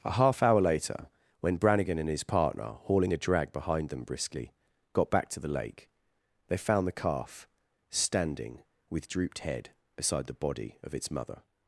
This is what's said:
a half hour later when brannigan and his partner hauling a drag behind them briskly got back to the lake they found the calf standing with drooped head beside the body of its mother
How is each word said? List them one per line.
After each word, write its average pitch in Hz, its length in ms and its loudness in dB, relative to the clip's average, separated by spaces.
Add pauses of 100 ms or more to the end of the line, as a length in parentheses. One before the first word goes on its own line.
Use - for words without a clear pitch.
a - 80 -4
half 127 300 4
hour 117 180 8
later 82 480 2 (340)
when 87 160 0
brannigan 98 420 2
and 78 100 -2
his 76 140 -2
partner 82 400 0
hauling 92 500 0
a 82 40 0
drag 82 360 0
behind 78 360 -2
them 64 140 -8
briskly 64 480 -8 (420)
got - 180 2
back - 180 2
to - 100 -8
the - 80 -6
lake 65 420 -6 (580)
they 90 100 -2
found 98 300 2
the 90 40 -2
calf - 560 -4 (420)
standing 69 720 -2 (280)
with 80 180 -4
drooped - 320 -2
head 65 300 -6 (280)
beside 69 300 -2
the 67 60 -10
body 65 500 -6
of 71 120 -8
its - 160 -6
mother 67 320 -8 (240)